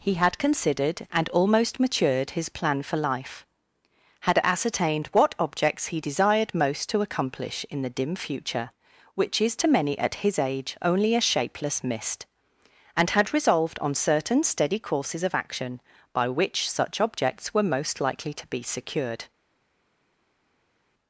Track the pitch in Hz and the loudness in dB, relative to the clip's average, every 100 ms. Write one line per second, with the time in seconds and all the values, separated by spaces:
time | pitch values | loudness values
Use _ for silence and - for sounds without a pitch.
0 | - 175 180 - 285 294 160 139 143 170 | -2 2 2 2 0 2 0 2 0 -2
1 | - 165 160 175 196 220 233 - 254 - | -2 0 2 4 6 4 2 0 -2 2
2 | 156 131 135 - 160 - 160 139 139 160 | 2 2 0 -4 -6 -2 0 0 -2 -2
3 | 151 127 - - - _ _ _ _ _ | -2 -4 -6 -16 -20 _ _ _ _ _
4 | _ _ - 175 - 180 233 - 165 156 | _ _ 2 4 4 0 -2 0 0 0
5 | 151 214 294 - 156 - 151 - - 160 | 2 4 4 2 -4 0 0 0 -6 -4
6 | 151 139 202 214 220 180 139 147 - 208 | -4 2 4 4 2 2 0 0 -2 0
7 | 208 - 135 - 127 - - 147 127 123 | 0 -2 -4 -4 -8 -8 -8 -6 -4 -2
8 | 131 180 - 135 - 123 123 _ _ _ | -4 -4 -6 -6 -4 -6 -6 _ _ _
9 | _ - - - 226 - 320 240 147 143 | _ -2 -2 2 0 2 2 4 2 0
10 | 120 - 202 190 131 135 131 - 175 185 | -2 0 0 0 -2 -2 -8 -4 0 2
11 | 214 233 - 143 120 - 147 - 127 113 | 2 2 2 0 -2 -4 -4 -2 -4 -4
12 | - - - _ _ _ _ _ _ - | -6 -8 -12 _ _ _ _ _ _ 0
13 | 170 208 208 302 262 170 160 - 143 143 | 2 2 2 2 4 4 2 -2 -4 0
14 | - 151 - 254 330 - 147 214 - 143 | 2 0 2 0 0 0 0 0 -2 -2
15 | 139 165 180 139 - - 127 123 _ _ | -2 -4 -2 -2 -6 -8 -8 -8 _ _
16 | _ 127 123 131 185 - - - 135 - | _ -2 0 0 0 -2 -4 -2 -2 0
17 | 123 - 131 - - 214 202 135 151 - | -4 0 -2 -2 -4 0 0 -2 -4 -2
18 | 135 131 151 147 - 127 120 - - 160 | -4 -4 -8 -10 -8 -8 -6 -8 -6 -4
19 | 127 113 - _ _ _ _ _ _ _ | -4 -6 -12 _ _ _ _ _ _ _
20 | _ _ _ _ _ _ _ _ _ _ | _ _ _ _ _ _ _ _ _ _